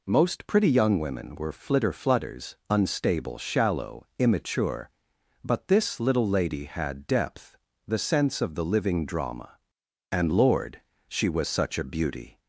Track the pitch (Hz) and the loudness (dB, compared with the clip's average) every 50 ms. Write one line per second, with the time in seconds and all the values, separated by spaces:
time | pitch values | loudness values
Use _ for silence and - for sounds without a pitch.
0 | _ - 104 131 170 180 - _ - - - 208 214 165 127 123 110 107 104 82 | _ 2 4 4 4 2 0 _ -8 0 2 4 4 6 4 4 4 4 4 2
1 | 78 71 65 60 53 62 71 76 78 80 - - - - 135 139 117 95 80 - | 0 -2 -6 -8 -10 -12 -8 -6 -6 -6 -6 -8 -2 0 2 2 2 2 -2 -2
2 | - 135 127 117 - 55 57 64 - - - _ _ _ 104 104 98 - - - | 0 0 0 2 0 -6 -10 -12 -14 -14 -16 _ _ _ 2 4 4 2 0 -2
3 | - 110 87 80 65 64 60 - - - - 131 117 107 90 69 57 53 57 58 | 0 0 0 0 -4 -6 -10 -10 -10 -2 0 2 2 2 0 -2 -4 -8 -12 -16
4 | - _ _ - 127 120 104 82 - - - 131 107 78 60 57 57 - _ _ | -18 _ _ 2 2 2 2 2 -2 -4 -2 -2 -2 -2 -2 -6 -10 -14 _ _
5 | _ _ _ _ _ _ _ _ - 123 123 - _ - 135 120 - - - - | _ _ _ _ _ _ _ _ -4 -4 -4 -4 _ 2 2 2 2 0 -6 -2
6 | 117 127 127 123 117 101 98 98 90 82 73 71 73 73 - 87 78 71 69 69 | 0 2 2 2 2 2 2 2 0 0 -2 -6 -8 -8 -6 -6 -4 -4 -6 -10
7 | 71 - 131 120 80 - _ - - - _ _ _ _ _ _ _ - 110 104 | -4 -2 -2 -2 -2 -4 _ -20 -20 -20 _ _ _ _ _ _ _ -4 -4 -4
8 | - - 160 147 143 135 - - 120 90 78 85 82 82 101 107 90 101 87 85 | 0 0 2 2 2 2 0 -2 -4 -4 -2 -4 -2 0 0 0 2 0 0 0
9 | 80 69 85 82 69 62 62 58 57 - - _ _ _ _ _ _ _ _ _ | -2 -2 -4 -4 -4 -4 -8 -10 -14 -16 -20 _ _ _ _ _ _ _ _ _
10 | _ _ - 90 87 78 82 98 127 135 98 69 57 57 - - _ _ _ _ | _ _ -2 0 2 2 4 4 4 4 4 2 -2 -6 -12 -18 _ _ _ _
11 | _ _ - - 113 92 78 80 76 - - - 78 - - - 71 67 71 80 | _ _ -4 -2 -2 0 0 0 -2 -2 -2 -2 -2 -2 -2 -6 -6 -4 -2 -2
12 | 80 71 65 64 57 57 _ _ _ | -2 -2 -2 -6 -14 -14 _ _ _